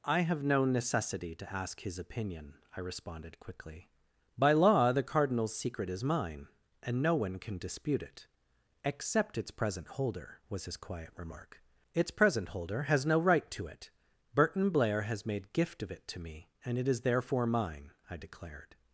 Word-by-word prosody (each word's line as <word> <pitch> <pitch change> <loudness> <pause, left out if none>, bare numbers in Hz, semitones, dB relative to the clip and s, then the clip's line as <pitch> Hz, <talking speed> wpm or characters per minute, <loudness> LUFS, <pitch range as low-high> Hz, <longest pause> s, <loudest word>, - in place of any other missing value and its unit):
"I 175 - +3
have 170 -4 0
no 140 -1 +4
necessity 115 -9 0
to 90 - -12
ask 95 -2 -5
his 95 -3 -7
opinion," 85 - -8 0.2
I - - -8
responded 85 -3 -9
quickly. 80 +2 -15 0.4
"By 145 +2 +6
law 160 - +7
the 140 +2 +2
Cardinal's 125 -9 +1
secret 115 -7 -4
is 90 +5 -6
mine, 85 - -2 0.3
and 125 +2 -2
no 165 +1 +5
one 100 - -1
can 95 0 -8
dispute - - -3
it." - - -14 0.6
"Except 210 +10 0
its - - -4
present 95 -8 -3
holder," 120 -10 -5
was - - -6
his - - -7
quiet 80 -2 -11
remark. 80 -3 -14 0.3
"Its 170 +1 +1
present 210 -2 +4
holder 95 - -5
has 145 -1 +3
no 160 0 +5
right 175 -3 +4
to - - -6
it. - - -16 0.4
Burton 190 +7 +4
Blair 110 - +3
has 105 0 -5
made 100 -2 -5
gift 170 -8 -1
of 95 - -9
it 90 - -13
to 90 - -8
me, 80 -1 -13
and 125 0 -3
it 125 +2 -1
is 125 -3 +2
therefore 125 0 +1
mine," 90 -12 -2 0.2
I - - -8
declared. - - -15
115 Hz, 175 wpm, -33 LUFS, 90-145 Hz, 0.6 s, law